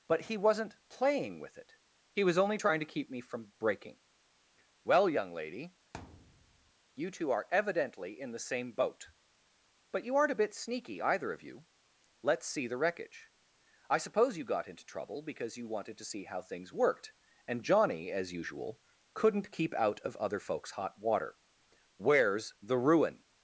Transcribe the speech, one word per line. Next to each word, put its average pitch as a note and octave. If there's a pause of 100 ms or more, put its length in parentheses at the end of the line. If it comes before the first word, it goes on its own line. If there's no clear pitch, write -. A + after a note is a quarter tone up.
"But E3
he A3
wasn't G#3+ (120)
playing F3
with -
it, - (360)
he G3+
was F3
only G3+
trying D#3+
to D3+
keep D3
me B2+
from A#2
breaking" - (840)
"Well, E3+
young G2
lady, F2+ (1200)
you F3
two D3
are G#2+
evidently D3
in C3
the A#2
same B2
boat; - (760)
but F#3+
you B3
aren't D4
a G#3+
bit G#3
sneaky, A3+
either C#3+
of D2+
you. D2+ (560)
Let's E3
see C3
the B2
wreckage; - (600)
I D3+
suppose G3+
you C#3
got G2
into F2+
trouble F#2+
because B2+
you A#2
wanted G#2+
to G#2+
see G2
how F#2
things F2+
worked, - (340)
and A#2+
Johnny, B2+
as F#2
usual, C#2+ (320)
couldn't G3+
keep D#3+
out G#2+
of -
other G2+
folks' -
hot G2
water. G2+ (600)
Where's A2
the B2
ruin?" C3+ (180)